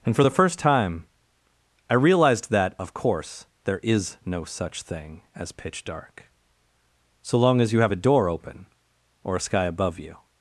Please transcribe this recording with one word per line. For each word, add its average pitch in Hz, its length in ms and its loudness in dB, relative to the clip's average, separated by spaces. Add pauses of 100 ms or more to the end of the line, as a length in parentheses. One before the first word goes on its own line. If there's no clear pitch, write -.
And 117 120 0
for 147 80 4
the 143 100 6
first 185 280 2
time 98 480 0 (840)
I 117 40 4
realized 147 560 4
that 95 280 0
of 92 140 -10
course - 540 -6 (180)
there 98 180 -2
is 107 420 0
no 87 200 -6
such - 380 -10
thing 78 400 -12 (120)
as - 180 -12
pitch - 320 -14
dark, - 460 -14 (920)
so - 180 -2
long 123 220 4
as 113 120 2
you 113 80 4
have 107 120 2
a 92 120 -4
door 123 260 4
open - 380 -8 (560)
or 92 140 -4
a 87 40 -2
sky 92 240 0
above 87 340 -4
you. - 280 -18 (140)